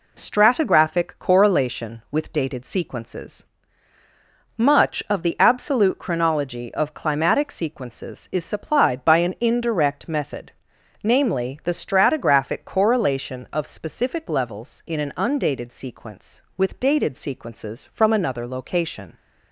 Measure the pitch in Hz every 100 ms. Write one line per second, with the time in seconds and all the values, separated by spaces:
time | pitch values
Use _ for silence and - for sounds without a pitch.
0 | _ - - - 214 254 240 165 156 175
1 | 175 - - 185 208 170 127 - 113 113
2 | _ 147 - 151 131 123 - 190 160 120
3 | 113 110 71 - - _ _ _ _ _
4 | _ _ _ _ _ - 233 285 135 -
5 | - 196 170 - 196 254 - 262 196 -
6 | - 170 165 156 135 120 120 - 147 -
7 | 160 147 165 240 - - 160 - 123 -
8 | 101 110 - 185 - 202 - 302 160 131
9 | - 165 175 - 233 240 233 208 143 -
10 | - 156 143 - - _ _ _ _ _
11 | 208 254 269 135 123 143 - 165 - 196
12 | 214 302 175 139 - 147 - 190 208 247
13 | 165 135 - 127 - 151 143 - 156 -
14 | 254 330 - 147 123 104 127 - - 156
15 | 147 - 208 285 175 127 123 - 131 -
16 | 113 101 - - _ - 190 - 262 302
17 | 156 127 - 131 120 113 107 117 - -
18 | 220 220 151 120 120 127 - 180 165 -
19 | 92 - _ _ _